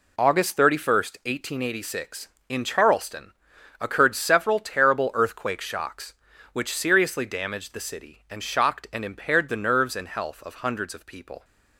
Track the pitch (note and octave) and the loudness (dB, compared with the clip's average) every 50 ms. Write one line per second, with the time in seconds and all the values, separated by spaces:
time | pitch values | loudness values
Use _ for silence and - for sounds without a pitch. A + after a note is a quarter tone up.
0 | _ _ _ - A#2+ C#3 C#3+ F3+ F3 - - - C#3 D3+ D3+ D3+ - C3+ A#2 G#2 | _ _ _ 4 4 4 4 4 0 0 4 6 6 6 6 2 2 2 2 2
1 | F#2 - - - _ B2 B2+ C#3+ - - D3 C3 B2+ A#2+ A2+ A2 G#2 - - F#2 | 2 -2 -12 -10 _ -8 -6 -6 -8 -8 -6 -4 -4 -4 -6 -8 -10 -8 -8 -8
2 | D2+ _ - - - _ _ _ _ _ B2+ B2+ A#2+ - - - G#3 A3+ D3+ - | -8 _ -14 -16 -16 _ _ _ _ _ -6 -4 -4 -2 2 4 6 6 6 4
3 | - - - - - - _ _ _ _ _ - - - _ _ A#2 - - - | 0 -10 -12 -14 -16 -18 _ _ _ _ _ -20 -20 -20 _ _ -8 -4 4 4
4 | C#3 C3 A2 - - - E3 E3+ F3 A3 G#3+ G#3+ - - - C3+ C3+ C3+ C3+ C3 | 4 4 4 0 2 2 2 4 4 2 0 0 -2 -4 2 4 4 4 4 4
5 | C3+ B2 - A#2 A2+ A2+ - - - G#2+ F#2 - - - - F#2 D#2+ C#2 - - | 0 0 2 2 2 2 0 -6 -6 -6 -4 -4 -6 -8 -6 -6 -6 -8 -10 -14
6 | - - _ _ _ _ _ - - _ _ B2 A#2+ - - - - D#3+ F3+ F#3+ | -18 -18 _ _ _ _ _ -20 -20 _ _ -6 -4 -4 -4 -4 2 4 4 4
7 | F3+ - - C#3+ B2 G#2 G2 F2+ F#2+ G2 G#2 G2+ F#2 - - G#2+ - - - E2 | 4 2 -2 -6 -6 -4 -4 -6 -4 -4 -4 -6 -8 -10 -12 -10 -10 -10 -10 -12
8 | - D2+ D#2 _ _ _ G2+ G#2+ G2+ - - - A#2+ C#3+ D3+ - - - - A2+ | -14 -18 -20 _ _ _ -12 -10 -10 -4 0 2 2 2 0 -4 -16 -12 -8 -8
9 | G#2+ G2+ G2 - - - D3 E3 D#3+ C3 A#2+ G#2+ G#2 A2 B2 B2+ C3 B2 - G2 | -8 -8 -10 -8 -4 0 0 0 2 0 -6 -2 0 0 2 2 0 0 -4 -8
10 | F#2 - - A2+ F#2 D#2 D#2 - - F2 - - - B2+ A#2+ G#2 G2+ - - - | -8 -8 -8 -6 -6 -6 -10 -12 -16 -16 -14 -6 -6 -4 -4 -4 -6 -8 -10 -16
11 | _ - - F2+ - - - - _ _ _ _ _ _ _ | _ -18 -18 -18 -16 -16 -18 -18 _ _ _ _ _ _ _